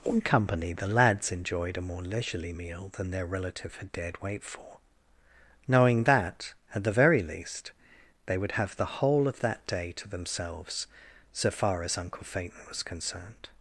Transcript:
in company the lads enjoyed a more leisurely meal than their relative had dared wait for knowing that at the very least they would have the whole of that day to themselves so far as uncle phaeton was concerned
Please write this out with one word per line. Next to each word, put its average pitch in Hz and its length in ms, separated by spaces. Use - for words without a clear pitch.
in 233 180
company 92 520
the 98 140
lads 110 440
enjoyed 90 460
a 90 40
more 90 200
leisurely 90 520
meal 85 440
than 92 140
their 92 160
relative 92 500
had 95 160
dared 85 320
wait 101 220
for - 340
knowing 123 380
that 120 480
at 101 120
the 107 80
very 127 320
least - 500
they 95 100
would 98 160
have 107 240
the - 240
whole 143 260
of - 140
that 113 240
day 87 280
to - 140
themselves 87 800
so - 180
far 92 320
as 85 140
uncle 90 280
phaeton - 440
was - 140
concerned 90 680